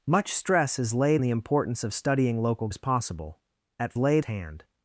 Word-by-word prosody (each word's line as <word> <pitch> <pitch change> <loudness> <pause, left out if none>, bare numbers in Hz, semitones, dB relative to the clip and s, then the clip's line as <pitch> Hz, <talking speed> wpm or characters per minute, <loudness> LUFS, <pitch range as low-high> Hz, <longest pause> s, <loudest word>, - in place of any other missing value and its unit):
Much 185 +7 +2
stress 165 -9 +2
is 120 -2 -1
laid 145 +4 +4
the 125 -1 +1
importance 120 0 -1
of 105 - -4
studying 130 -5 +1
local 115 -1 -1
as 100 - -7
possible, 95 - -4 0.4
at 120 0 -4
laid 145 +4 +3
hand. 85 -9 -9
120 Hz, 175 wpm, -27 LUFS, 110-140 Hz, 0.4 s, laid